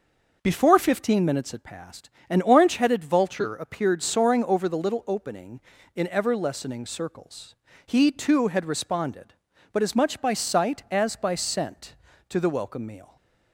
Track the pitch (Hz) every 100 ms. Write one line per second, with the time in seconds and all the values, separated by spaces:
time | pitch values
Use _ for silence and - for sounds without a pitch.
0 | _ _ _ _ 190 - 285 370 - 262
1 | - 214 170 139 131 117 - 95 90 -
2 | - _ _ 180 180 262 359 - 240 233
3 | 151 175 190 - 113 113 160 - 202 175
4 | - 180 233 247 196 185 180 160 190 233
5 | - 202 143 101 92 123 _ _ _ -
6 | 170 185 220 233 156 - 135 120 120 -
7 | 165 - - - - _ _ - - 240
8 | 285 - - 294 233 185 160 147 - 175
9 | 151 90 - _ _ _ _ 208 208 226
10 | 302 - 262 214 - 180 175 285 - 196
11 | 220 - 190 180 - - 131 - - _
12 | _ _ _ 180 170 135 98 127 110 110
13 | - _ _ _ _